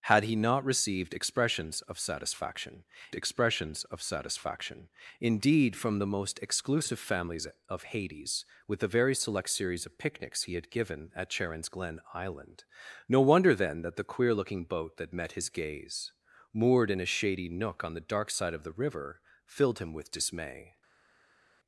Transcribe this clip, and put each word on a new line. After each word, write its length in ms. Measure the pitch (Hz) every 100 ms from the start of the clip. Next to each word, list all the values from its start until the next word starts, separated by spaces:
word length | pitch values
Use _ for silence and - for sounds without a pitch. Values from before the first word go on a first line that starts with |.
Had 180 | - 107
he 120 | 107
not 300 | 113 113 135
received 480 | 135 127 - 95 90
expressions 680 | - - - 120 - 80 76
of 160 | - -
satisfaction 840 | - 73 - - 73 - - - - - -
expressions 680 | - - - 117 - 78 76 -
of 160 | 87
satisfaction, 880 | - 78 - - 78 80 - - - _ - -
indeed, 560 | 117 110 123 156 127 95
from 220 | 117 104
the 80 | 101
most 320 | 101 98 -
exclusive 640 | - - - 147 - 120
families 480 | - 92 87 82 78 - _
of 160 | 92
Hades 640 | - 113 85 76 71 - - - -
with 120 | 104
the 80 | 104
very 280 | 117 127 131
select 340 | - 98 -
series 360 | - 95 87 -
of 120 | -
picnics 460 | 151 - - -
he 100 | -
had 160 | 87 -
given 420 | 117 110 76 80 87
at 140 | 92
Charon's 380 | - 90 80 80
Glen 320 | 90 87 80 -
Island? 500 | 87 95 73 - - _ - - - -
No 140 | 131
wonder, 340 | 135 165 185 101
then, 260 | 90 80
that 140 | 85 -
the 80 |
queer 320 | 98 - 120 107
looking 300 | 95 98 85
boat 320 | 87 80 -
that 160 | 82
met 180 | 87 82
his 180 | - -
gaze, 600 | - 78 73 - - - _ _ - _
moored 380 | 110 120 127 107
in 80 | 95
a 60 | 87
shady 440 | - 104 95 87
nook 340 | 87 107 82
on 100 | 82
the 120 | 82 80
dark 240 | 104 104
side 240 | - 87
of 80 | 82
the 100 | 80
river, 480 | 90 139 80 69 76 _ _
filled 360 | _ - 139 110
him 120 | 85
with 200 | 78 -
dismay. 640 | - - 85 78 65 - _ _ _ _ _ _ _ _ _